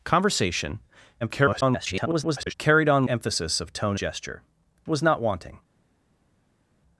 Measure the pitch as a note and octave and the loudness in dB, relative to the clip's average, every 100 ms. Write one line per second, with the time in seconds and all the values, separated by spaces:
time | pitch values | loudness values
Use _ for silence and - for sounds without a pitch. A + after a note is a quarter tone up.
0 | - E3 G3 - F#2+ - D2+ G#2 _ - | 2 2 2 0 0 -2 -6 -8 _ -20
1 | - _ A2+ - C#3 - C3 B2 - F#2+ | -20 _ -6 2 2 4 2 2 -2 -4
2 | - E3 D#3+ C#3+ - - - D#3 D3+ C#3 | -2 -2 -2 -4 -6 -2 4 4 6 4
3 | B2+ A#2+ G#2+ - E2 - F2 - G#2 G2 | 2 0 -2 -2 -2 -4 -6 -4 -2 -2
4 | F2 - - - _ _ _ _ - D#3 | -4 -6 -12 -14 _ _ _ _ -4 0
5 | D#3+ D3+ A2+ F#2 B1 - _ _ _ _ | 2 2 0 -2 -8 -20 _ _ _ _
6 | _ _ _ _ _ _ _ _ _ | _ _ _ _ _ _ _ _ _